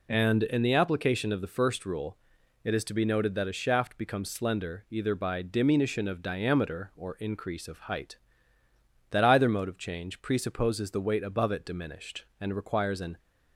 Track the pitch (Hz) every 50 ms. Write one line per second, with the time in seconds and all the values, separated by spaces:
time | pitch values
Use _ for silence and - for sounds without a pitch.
0 | _ - 113 110 113 110 110 110 110 - 123 120 117 120 127 147 175 170 156 143
1 | - 135 127 - - 107 104 95 95 95 - - 127 127 - - - 98 87 76
2 | 69 78 - _ _ _ _ _ _ _ _ _ _ 113 107 110 - - 104 110
3 | 110 110 110 110 107 107 95 104 98 95 95 - - 131 123 123 123 - - -
4 | 110 - - 98 98 - - - 120 117 113 104 90 82 82 95 - _ 110 110
5 | 104 107 104 92 95 92 90 90 90 90 92 120 123 143 151 147 139 127 - -
6 | 104 98 92 87 87 95 90 92 104 123 143 139 110 85 80 85 101 101 _ -
7 | 87 92 - _ 110 107 107 - - 95 85 82 - - 80 - - - 101 73
8 | 69 _ - _ _ _ _ _ _ _ _ _ _ _ _ _ _ _ _ _
9 | _ _ - 104 110 120 131 135 135 120 107 98 95 95 87 - - 101 87 85
10 | 85 92 - - - - 131 123 - 113 - - 120 117 113 107 104 95 - 101
11 | 95 104 107 107 90 101 98 113 117 104 104 - - - 90 87 85 78 71 -
12 | - - - - - _ _ _ 101 98 98 101 101 - - 107 101 101 98 92
13 | 90 85 87 - _ _ _ _ _ _ _